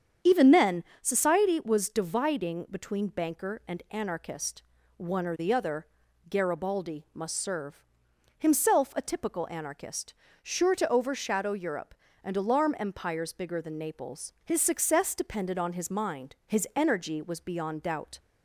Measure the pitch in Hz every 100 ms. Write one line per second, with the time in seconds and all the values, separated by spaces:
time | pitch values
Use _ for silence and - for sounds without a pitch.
0 | _ _ 359 359 262 339 208 175 - -
1 | - 247 302 359 403 330 220 214 185 -
2 | 175 220 302 277 175 165 - 190 - 202
3 | 202 - 165 165 190 220 - 170 - 208
4 | 202 165 - - - - _ _ _ _
5 | 175 190 175 165 165 254 175 151 - _
6 | _ _ - 202 185 165 190 196 170 156
7 | _ - 160 - - 175 143 - _ _
8 | _ _ _ _ 311 302 440 359 269 -
9 | - - 220 185 160 165 147 147 - -
10 | - _ _ _ - - 359 370 - 240
11 | 254 269 - 196 202 202 170 147 - -
12 | _ _ 190 196 202 262 311 - 208 -
13 | 180 165 165 - 175 170 165 156 156 -
14 | 127 143 - _ - 330 - 302 - 320
15 | 381 - - 214 185 185 175 175 170 190
16 | 214 143 131 - _ 214 - - 311 202
17 | 156 156 156 165 - 175 156 156 170 156
18 | - - _ _